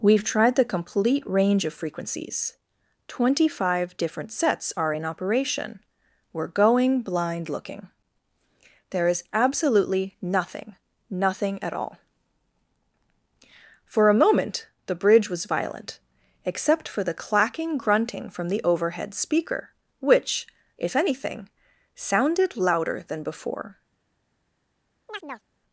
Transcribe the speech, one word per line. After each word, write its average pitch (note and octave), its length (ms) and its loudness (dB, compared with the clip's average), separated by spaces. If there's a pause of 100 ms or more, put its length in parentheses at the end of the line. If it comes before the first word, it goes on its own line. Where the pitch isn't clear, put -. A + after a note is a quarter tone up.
We've G#3 200 6
tried A3+ 320 2
the B3 100 4
complete G#3 600 -2
range G3 360 2
of D#3 120 -6
frequencies, - 800 -8 (500)
twenty C4+ 400 2
five F3+ 500 -2
different D#3+ 340 -6
sets - 440 -2
are D#3 200 -2
in D#3 100 -6
operation, F#3+ 760 -4 (520)
we're D#3+ 160 -6
going B3 540 2
blind E3+ 480 -4
looking. - 400 -10 (1000)
There F3 180 2
is F3 140 -2 (100)
absolutely G#3+ 880 2
nothing, F#3 540 -4 (340)
nothing F#3+ 520 -2
at E3 120 -6
all." - 240 -8 (1900)
For G#3+ 240 4
a G#3 140 6
moment - 460 2 (180)
the F#3 80 -4
bridge G#3 340 6
was F3 180 -6
violent, - 520 -6 (460)
except D4+ 440 0
for - 140 -4
the F3 120 -2
clacking B3 640 0
grunting A3 540 -2
from F3 200 -6
the G3 120 -2
overhead E3+ 520 -2
speaker - 560 -4 (280)
which, - 480 2 (320)
if - 160 -4
anything, - 540 -2 (460)
sounded E4+ 640 0
louder F3 500 0
than D#3 160 -8
before. - 540 -8 (2000)